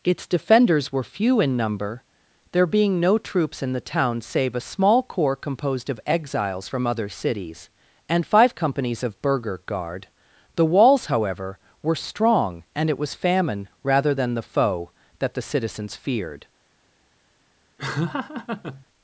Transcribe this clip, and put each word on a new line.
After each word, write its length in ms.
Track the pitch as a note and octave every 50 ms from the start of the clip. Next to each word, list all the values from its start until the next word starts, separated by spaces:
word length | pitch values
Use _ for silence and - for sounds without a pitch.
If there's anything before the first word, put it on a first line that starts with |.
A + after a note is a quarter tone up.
| _
Its 220 | F3+ F3+ - -
defenders 640 | _ - E3 - - A3 A#3+ B3+ F#3 E3 D3+ C3 -
were 120 | - C3+ B2
few 360 | - - - G#3 A#3+ C4 A#3
in 160 | D#3+ C#3 B2+
number, 460 | A#2+ A2+ G#2+ G#2+ G2 G#2 G2+ A2+ B2+ _ _ _ _ _ _ _ _ _ _ -
there 120 | F3 F3+
being 340 | D#3+ F3+ G#3+ G#3 G3+ F#3+ F3
no 200 | E3+ F3+ G#3 A3
troops 420 | - - - F#3 D#3+ D#3 - -
in 120 | C#3+ B2+ B2+
the 80 | B2+
town 380 | - - - E3+ C#3 B2 A#2 A#2
save 360 | A2 - - D3 C3+ B2+ A2+
a 60 | B2
small 420 | - - - - F#3+ G3 A3+ B3+ B3
corps 320 | _ - - D#3 C3+ C3+
composed 560 | _ - D3+ C3+ - - C#3 C3+ B2+ - -
of 80 | B2+ A2+ -
exiles 600 | - D3+ E3+ D#3 C#3 - B2 G#2 G2 F#2 F#2 F#2+
from 220 | - - B2 B2+
other 220 | A#2+ A#2+ A2+ G#2+ G2+
cities, 600 | - - - D3 A#2 G#2 F#2 D#2+ D#2+ - - _ _ _ _ _ _ _ _ -
and 160 | D#3+ F3
five 320 | D#3+ - - G#3 A#3+ B3 -
companies 480 | - E3+ D3 B2 - B2+ A#2+ A#2+ -
of 180 | - A#2 G#2 _
burgher 400 | - C#3 C#3 C3 A#2 A2 F#2+ F2 _
guard. 420 | - G#2 F#2 F2 E2 F2 G2 - _ _ _ _ _ _ _ _ _ _
The 100 | - E3
walls, 400 | D#3+ E3 F#3+ A3 B3+ C#4+ C4 -
however, 520 | - C#3+ A#2 G#2+ G2 F#2 F#2+ F#2+ F#2+ F#2 _ _ _ _ _
were 140 | - D#3 D#3+
strong, 680 | - - - - - G#3+ A3+ A#3 E3 A#2 F#2 F2 E2+ - _ _
and 160 | - D#3+ D#3
it 80 | D3 -
was 160 | D3 C#3+ -
famine 540 | - - F3 F3+ F#3+ F#3 C#3+ G#2 G2+ G2 - _ _
rather 320 | - C3+ C3+ C#3 C3+ D3+
than 220 | C#3+ C3 B2+ B2 A#2+
the 80 | A#2
foe 480 | A2 - - D3 B2+ G#2+ F#2+ F2 F2 - _ _ _ _ _ _
that 140 | C3+ B2 _
the 80 | B2+
citizens 520 | A#2 - - C3+ A2+ A2 - - G#2+ G#2 -
feared. 520 | - - C#3 B2+ A2 F2+ D#2+ D2 C#2+ - _ _ _ _ _ _ _ _ _ _ _ _ _ _ _ _ _ _ _ _ _ _ _ _ _ _ _ - C3 - C#3 E3 - - C#4+ A#3+ - D4+ C4 A3 - A3+ - - D#3 C3+ - - _ _ _